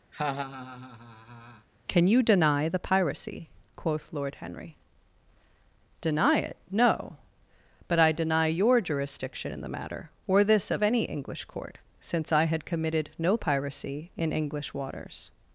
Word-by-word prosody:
"Can 175 -1 +4
you 235 +7 +6
deny 160 -9 +4
the 185 - -1
piracy?" 175 -3 -1 0.3
quoth 155 -2 -4
Lord 140 -2 -4
Henry. 85 +1 -12 1.2
"Deny 155 -1 +3
it? - - -4
No. 230 +5 +2 0.7
But 170 - +1
I 160 -1 +7
deny 160 0 +1
your 215 +10 +4
jurisdiction 140 -7 -4
in - - -8
the - - -8
matter, - - -8 0.2
or 195 +2 +5
this 215 -1 +4
of - - -1
any 220 +2 +3
English 140 - -6
court, - - -11 0.2
since 165 -2 -3
I 155 +1 +5
had 160 -1 -1
committed 160 -2 -2
no 175 +6 +3
piracy 145 - -3
in 165 -2 -1
English 150 -1 -3
waters." 135 -1 -7
160 Hz, 130 wpm, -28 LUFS, 150-190 Hz, 1.2 s, I